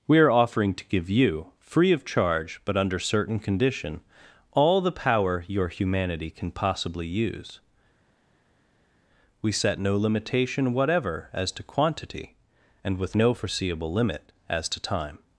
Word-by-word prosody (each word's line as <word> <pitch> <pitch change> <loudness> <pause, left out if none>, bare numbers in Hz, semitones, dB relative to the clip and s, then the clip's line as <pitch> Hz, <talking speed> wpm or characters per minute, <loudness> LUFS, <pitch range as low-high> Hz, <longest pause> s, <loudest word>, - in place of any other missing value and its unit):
We 155 +2 +8
are 155 -2 +9
offering 115 -4 +3
to 105 - -11
give 95 -3 -2
you; 100 -8 +2
free 175 +4 +3
of 160 -7 +2
charge 80 -1 -1
but 100 - -2
under 95 -1 +1
certain 105 +3 0
condition, 105 - -1 0.5
all 170 +7 +5
the 185 -1 +1
power 95 - +1
your 95 -2 -1
humanity 90 -3 -2
can 85 +2 -8
possibly 90 -3 -3
use. 110 +7 -4 1.8
We 110 - 0
set 100 - +1
no 100 +1 +1
limitation 120 +5 0
whatever 135 - 0
as 95 0 -2
to - - -12
quantity 155 +2 -3 0.5
and 95 -1 -2
with 95 +2 -4
no 115 +3 +5
foreseeable 90 -7 -4
limit 110 +1 -2 0.2
as - - -2
to - - -3
time. 75 -1 -5
100 Hz, 145 wpm, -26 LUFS, 90-120 Hz, 1.8 s, are